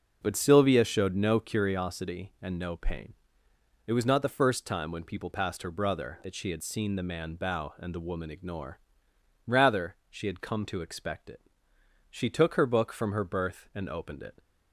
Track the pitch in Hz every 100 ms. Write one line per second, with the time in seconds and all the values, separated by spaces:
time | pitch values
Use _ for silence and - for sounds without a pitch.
0 | _ _ 107 101 - 143 135 123 113 -
1 | 98 95 104 113 - 110 101 95 90 -
2 | 90 90 92 _ 95 87 87 85 - 64
3 | - - _ _ _ _ _ _ - 117
4 | 117 139 135 - 131 123 - 90 80 82
5 | 85 98 90 101 92 - 92 82 101 87
6 | 64 - 92 - 101 82 - 113 104 98
7 | 90 85 82 85 92 85 73 - 90 85
8 | 85 85 80 73 90 82 67 - _ _
9 | _ _ _ _ - 127 135 104 85 -
10 | _ - 104 90 - 110 101 95 82 -
11 | - 78 - - _ _ _ _ _ _
12 | _ - 117 - 160 - 135 117 113 -
13 | 107 107 92 98 92 - - 104 90 82
14 | 78 73 - _ _ _ _